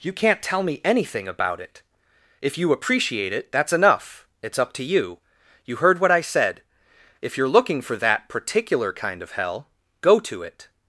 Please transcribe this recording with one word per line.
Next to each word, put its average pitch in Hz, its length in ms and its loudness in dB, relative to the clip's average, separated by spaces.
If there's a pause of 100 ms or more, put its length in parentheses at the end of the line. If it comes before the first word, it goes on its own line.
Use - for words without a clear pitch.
"You 190 100 -6
can't 214 300 2
tell 190 220 -2
me 160 200 -4
anything 180 440 0
about 90 340 -4
it. - 200 -18 (600)
If 139 160 -4
you 170 140 0
appreciate 117 600 -2
it, - 220 -8
that's 143 220 0
enough - 540 2 (180)
it's 113 140 -6
up 123 140 0
to 135 100 -8
you. 135 340 0 (480)
You 120 120 -8
heard 180 220 4
what 180 120 2
I 170 100 4
said. 113 400 0 (580)
If - 160 -8
you're 135 140 0
looking 180 320 4
for 113 160 -4
that 107 320 0
particular 120 640 -2
kind 92 300 -8
of 87 80 -14
hell, 92 380 -6 (340)
go 214 160 8
to 101 240 -8
it. - 260 -16 (200)